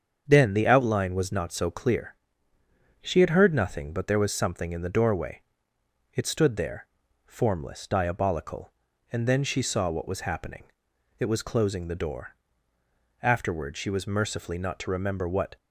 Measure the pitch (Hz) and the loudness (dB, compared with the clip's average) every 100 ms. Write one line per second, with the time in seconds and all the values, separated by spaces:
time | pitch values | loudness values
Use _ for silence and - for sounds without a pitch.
0 | _ _ - 143 120 101 107 131 120 104 | _ _ 6 8 8 4 6 6 6 2
1 | 92 92 92 98 85 - 87 - 127 107 | 0 -2 -2 -2 -4 -2 -4 -2 0 0
2 | - _ _ _ _ _ _ _ _ _ | -2 _ _ _ _ _ _ _ _ _
3 | - 185 180 165 202 147 95 - 73 92 | 0 4 6 6 4 4 -2 -4 -6 -6
4 | 92 104 104 - 95 87 85 85 87 113 | 0 0 0 0 -4 -4 -6 -6 -2 2
5 | 117 95 73 - _ _ _ _ _ _ | 2 0 -4 -10 _ _ _ _ _ _
6 | _ - - - 156 107 73 - - _ | _ -6 -4 2 0 2 -6 -8 -16 _
7 | _ _ _ - 117 87 64 - - 98 | _ _ _ 0 0 0 -6 -12 -2 0
8 | 87 85 98 80 - - - _ _ _ | 0 0 0 0 -6 -12 -12 _ _ _
9 | _ 117 117 131 139 135 120 110 90 80 | _ -2 2 2 2 -2 -2 0 0 -2
10 | - 95 - 82 - - - _ _ _ | -4 -6 -4 -6 -8 -14 -20 _ _ _
11 | _ _ 113 110 - 117 104 98 85 85 | _ _ -2 -2 -2 0 0 -2 -6 -6
12 | 82 64 - _ _ _ _ _ _ _ | -6 -6 -12 _ _ _ _ _ _ _
13 | _ _ 120 120 - 82 71 - 107 98 | _ _ 0 0 -2 -4 -6 -6 -4 -4
14 | 98 101 107 - - 87 92 - - 92 | -2 -2 -2 -4 -8 -6 -6 -6 -4 -2
15 | 98 95 87 95 - - _ | -2 -4 -2 -2 -2 -8 _